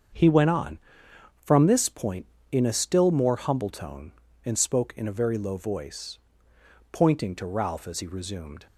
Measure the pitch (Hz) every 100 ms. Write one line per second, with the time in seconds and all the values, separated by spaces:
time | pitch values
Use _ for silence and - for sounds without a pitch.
0 | _ - 165 151 151 170 - - _ -
1 | - - - _ - 147 160 247 - -
2 | 107 92 - _ _ 135 123 110 - 180
3 | 180 156 127 123 - 131 104 - 73 71
4 | 73 _ _ _ - 110 - 127 123 -
5 | 107 101 117 113 101 95 107 95 71 -
6 | - - _ _ _ _ - _ _ -
7 | 165 151 104 90 90 101 98 82 90 85
8 | 90 92 90 98 78 71 -